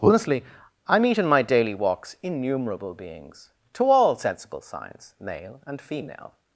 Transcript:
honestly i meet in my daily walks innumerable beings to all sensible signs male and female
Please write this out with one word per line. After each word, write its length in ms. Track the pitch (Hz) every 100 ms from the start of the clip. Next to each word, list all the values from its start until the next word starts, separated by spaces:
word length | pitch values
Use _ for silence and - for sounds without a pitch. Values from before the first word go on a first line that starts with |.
honestly 400 | 107 220 170 131 - - - _ -
i 100 | 202
meet 220 | 240 226
in 80 | 170
my 160 | 143
daily 320 | 117 123 113
walks 400 | 98 101 92 - -
innumerable 720 | 185 156 127 135 120 92 98
beings 540 | 87 90 80 71 - _ _ _
to 120 | -
all 320 | 254 269 214 120
sensible 440 | 110 92 - 69
signs 520 | - 71 50 - - _
male 420 | 98 80 92 135 -
and 120 | 139
female 540 | - 151 90 - - _ _